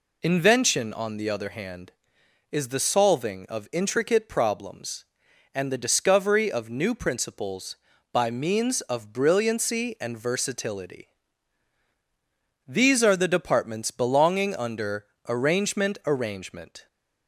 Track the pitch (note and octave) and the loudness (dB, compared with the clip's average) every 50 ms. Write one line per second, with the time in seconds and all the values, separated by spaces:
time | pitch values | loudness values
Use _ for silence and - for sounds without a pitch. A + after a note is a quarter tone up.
0 | _ _ _ _ - D#3+ F3+ F3+ D#3+ G3+ A#3 B3+ B3 - - C#3+ A#2 A2 - - | _ _ _ _ 0 2 2 6 6 6 6 6 4 2 0 0 -2 -4 -6 -6
1 | A2+ A2 G#2+ G#2+ G#2+ G#2 G#2 G2 G2+ G2 - A2+ G2 F#2+ F2+ F2+ F#2 - _ _ | -6 -6 -6 -4 -2 -2 -2 -4 -6 -8 -8 -10 -10 -10 -10 -12 -14 -18 _ _
2 | _ _ _ _ _ _ _ _ _ _ - D3+ C#3 A#2+ C3 C3+ - - - G3+ | _ _ _ _ _ _ _ _ _ _ -4 -4 -4 -2 -4 -2 -2 2 4 4
3 | G3+ G3+ F3 C3 A#2+ G#2+ F#2+ F#2+ F#2 - A2 A2 G#2 - - E3+ G3 G3 - A#3+ | 6 6 4 2 0 -6 -6 -8 -12 -8 -10 -10 -8 -6 -4 -2 -2 0 0 -2
4 | A3 - A#3+ A3 A3 - - D3 A#2+ G#2+ G2+ G2 G2 F2+ - - - - - - | 0 2 0 0 0 0 0 0 2 2 0 -2 -8 -14 -14 -12 -12 -12 -12 -12
5 | - _ _ _ _ _ _ _ _ _ _ C3+ C#3 C#3 C3 B2 A2+ A2+ - - | -14 _ _ _ _ _ _ _ _ _ _ -4 -2 -2 -4 -4 -2 0 0 2
6 | - F#3+ F#3+ G3+ F#3+ G#3 G#3 G#3+ A3 G3 - A#2+ A2 A2+ A#2 C3 D#3 A3+ B3 - | 4 4 4 4 4 2 2 2 2 0 -2 -4 -6 -6 -4 -2 -2 -2 -2 -2
7 | - E3+ C3 A#2 - - - - G#2+ G2 F#2+ F#2 - - - _ _ _ _ _ | -4 -4 -2 -2 -6 -8 -6 -8 -6 -6 -6 -8 -10 -14 -16 _ _ _ _ _
8 | _ _ - A#2+ A#2+ A#2 A#2+ B2 C#3+ E3+ G3 A3 A#3 B3 B3+ - - - B2 A#2 | _ _ 0 0 0 0 -2 -4 -2 0 0 0 0 -2 -2 -4 -4 -4 -6 -6
9 | G#2+ G#2 G#2+ B2 C3+ D3+ F3+ G3+ A3 A3+ A3+ A3+ - - A#3 A3+ A#3 B3 A3 _ | -6 -8 -4 2 4 4 4 4 2 0 0 -2 -2 -2 -2 -4 -4 -6 -6 _
10 | - A#2+ A#2 A2 A2 A#2+ B2 B2 - - B2 - - A#2 G#2 G2 F2+ F2+ F2 - | -8 -8 -8 -6 -4 -4 -2 -2 -4 -4 -6 -6 -6 -6 -6 -6 -10 -12 -14 -20
11 | - _ _ _ _ _ _ _ _ _ _ _ _ _ _ _ _ _ _ _ | -20 _ _ _ _ _ _ _ _ _ _ _ _ _ _ _ _ _ _ _
12 | _ _ _ _ _ _ _ _ _ _ _ _ _ C3+ B2+ F#3+ B3 C4+ C#4 A#3 | _ _ _ _ _ _ _ _ _ _ _ _ _ -4 2 4 6 6 6 6
13 | A#3 G#3+ F#3+ F3+ F#3 F3 F3 F3 - - C#3+ A#2+ F#2+ A2 A2+ A2 G#2+ - _ - | 6 4 4 4 2 2 2 0 2 2 2 2 2 -2 -8 -6 -6 -8 _ -2
14 | B2 B2 C3 C#3+ D#3 E3+ F#3 G3 G3 G3+ F#3+ - A#2+ A#2 A2+ G#2+ G#2+ G#2 G#2 G#2 | 0 2 6 6 6 6 4 2 -2 -2 -2 -4 -6 -6 -4 -4 -4 -4 -6 -6
15 | _ _ _ _ _ - A#2+ B2 B2+ D3 F3 G3 G3+ G3 - G#3 G3 G3 G2+ - | _ _ _ _ _ -4 -2 0 2 2 2 2 0 -2 -2 -2 -2 -2 -2 -4
16 | _ D3 D3 B2+ B2 G#2+ G2+ F#2+ F#2 - - F2+ E2 - _ - _ _ _ _ | _ -2 -2 0 -2 -6 -6 -8 -12 -14 -14 -16 -16 -16 _ -20 _ _ _ _
17 | _ _ _ _ _ | _ _ _ _ _